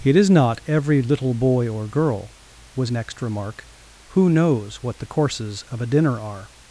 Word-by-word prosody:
"It 135 - +4
is 195 +1 +6
not 130 -10 +5
every 150 -2 +2
little 130 -1 0
boy 125 -1 +2
or 110 -1 -6
girl," 120 -4 -2 0.4
was 130 -2 -2
Next 115 +1 -6
remark, 105 - -7 0.4
"who 190 -1 +4
knows 145 -11 +1
what 120 -4 -7
the - - -9
courses 115 -9 -3
of 120 - -8
a 120 - -4
dinner 140 -2 +2
are." 105 -1 -12
125 Hz, 180 wpm, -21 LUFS, 110-150 Hz, 0.4 s, is